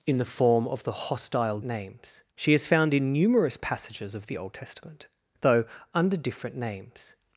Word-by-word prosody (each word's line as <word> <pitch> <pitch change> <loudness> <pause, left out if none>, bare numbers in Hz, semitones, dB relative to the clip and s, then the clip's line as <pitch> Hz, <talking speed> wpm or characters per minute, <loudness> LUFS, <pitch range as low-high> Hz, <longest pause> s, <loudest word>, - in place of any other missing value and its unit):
In 145 -4 +2
the 125 - 0
form 120 -2 +3
of - - -6
the - - -4
hostile 110 -3 -2
names 115 -1 -9
she 150 - +4
is 150 - +4
found 155 -3 +4
in 135 -1 +2
numerous 215 - +3
passages 105 -2 -6
of 105 0 -11
the - - -6
Old 95 +1 -11
Testament, 150 +2 -15 0.3
though 115 -1 +5 0.3
under 185 +3 +2
different 125 -5 -7
names. 110 -6 -9
125 Hz, 170 wpm, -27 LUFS, 115-150 Hz, 0.3 s, though